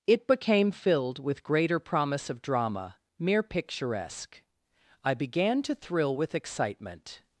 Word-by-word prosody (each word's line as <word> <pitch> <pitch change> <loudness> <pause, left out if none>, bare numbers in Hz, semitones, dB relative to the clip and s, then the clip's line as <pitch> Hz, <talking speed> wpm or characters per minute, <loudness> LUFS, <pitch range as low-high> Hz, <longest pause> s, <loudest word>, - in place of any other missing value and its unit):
It 230 +2 +5
became 215 -6 +5
filled 145 -9 +1
with 140 0 -4
greater 165 +3 +2
promise 145 -4 -1
of 120 - -7
drama, 110 -9 -2 0.2
mere 200 +5 +3
picturesque. 140 - -5 0.6
I 135 - +2
began 175 - +1
to 295 +1 -2
thrill 160 - -1
with 160 +3 -2
excitement. 100 - -6
155 Hz, 130 wpm, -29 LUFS, 130-195 Hz, 0.6 s, It